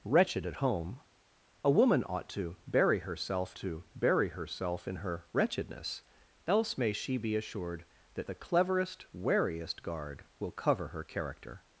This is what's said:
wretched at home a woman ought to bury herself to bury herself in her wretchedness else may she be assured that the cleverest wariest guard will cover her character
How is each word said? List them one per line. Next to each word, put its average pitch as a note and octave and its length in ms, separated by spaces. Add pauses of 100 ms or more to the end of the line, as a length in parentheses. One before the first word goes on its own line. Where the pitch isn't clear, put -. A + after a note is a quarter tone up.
wretched A#2+ 420
at E2+ 120
home G#2 440 (600)
a C#3+ 60
woman E3+ 380
ought F2+ 220
to E2+ 360
bury B2+ 340
herself F#2 560
to E2+ 380
bury A#2+ 360
herself F2 580
in G2 100
her E2+ 360
wretchedness - 720 (440)
else A3 300
may A2+ 160
she C3 240
be A2 180
assured F2 500 (300)
that - 140
the F#2+ 80
cleverest F#3 760
wariest F2+ 680
guard D2 420 (140)
will F#2+ 120
cover G#2 380
her D#2+ 160
character - 600 (140)